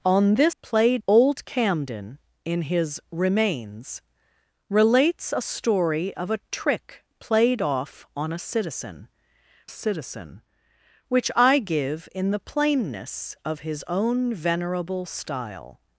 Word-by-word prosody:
On 200 +2 +5
this 305 +9 +4
played 235 +1 +3
old 245 +7 +5
Camden, 145 - -2 0.3
in 170 +1 -1
his 165 0 -2
Remains, 170 - -1 0.7
relates 240 +10 +4
a - - 0
story 180 -4 0
of 180 +4 -6
a 220 - 0
trick - - -3 0.2
played 230 +1 +3
off 140 -3 -3
on 150 +2 -4
a 165 - -5
citizen 220 +4 -5 0.6
citizen, 195 - -6 0.7
which 255 -1 +2
I 260 +4 +7
give 155 - -3
in 190 +1 -1
the 205 - -1
plainness 260 - -2
of 155 0 -4
his 155 -2 -6
own 235 +7 0
venerable 175 +1 -2
style. 110 - -8
185 Hz, 115 wpm, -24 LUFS, 155-225 Hz, 0.7 s, I